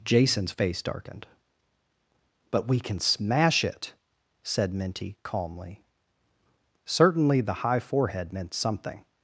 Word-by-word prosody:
Jason's 120 -5 +4
face 95 -1 -2
darkened. - - -9 1.2
"But 115 - -1
we 130 -1 +2
can 105 -5 -6
smash 145 - +3
it," - - -6 0.5
said 95 -2 -1
Minty 95 +1 -7
calmly. 90 +2 -8 1.0
Certainly 160 -5 +5
the 100 -5 -4
high 120 +6 0
forehead 110 -9 -3
meant 95 -3 -9
something. - - -4
105 Hz, 110 wpm, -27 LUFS, 95-130 Hz, 1.2 s, Certainly